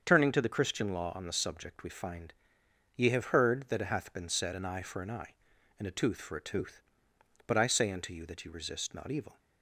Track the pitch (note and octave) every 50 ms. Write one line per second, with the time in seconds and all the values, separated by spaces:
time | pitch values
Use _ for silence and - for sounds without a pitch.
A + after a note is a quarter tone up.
0 | _ - F3+ D#3+ D3 C#3+ B2+ D3 A#2 A2+ - - C#3 - - - A2 G2+ F#2 F2
1 | F2 E2+ E2+ F#2 F#2 E2+ - - - F2+ D#2 D#2+ - F2 - - - F2 - -
2 | - F2+ F2 E2+ E2+ E2+ - _ _ _ _ _ _ _ _ _ _ _ _ -
3 | B2 A#2+ B2 B2+ - - - C#3+ B2 A#2 B2 C3+ C3+ - A2+ G#2 G2+ G2 A2+ F#2
4 | - - _ F#2 F2 E2+ - - F#2+ F2 E2+ F#2 F#2+ F2+ F#2 F#2+ F#2 - - G2
5 | F2+ G2+ A#2+ G2+ - - _ _ _ _ _ _ _ _ _ _ G#2+ F#2 - -
6 | - A#2+ F#2 - - - - D#2 _ - - F#2+ - - - - _ _ _ _
7 | _ _ _ _ _ _ _ _ _ - A2+ A2 A#2 B2 - - A#2 G2+ F#2+ F2+
8 | - - F2+ E2 E2 E2 E2 - - E2 E2 E2 D#2 - - - - - - E2
9 | - - C#3 D3+ - - - _ _ _ _ _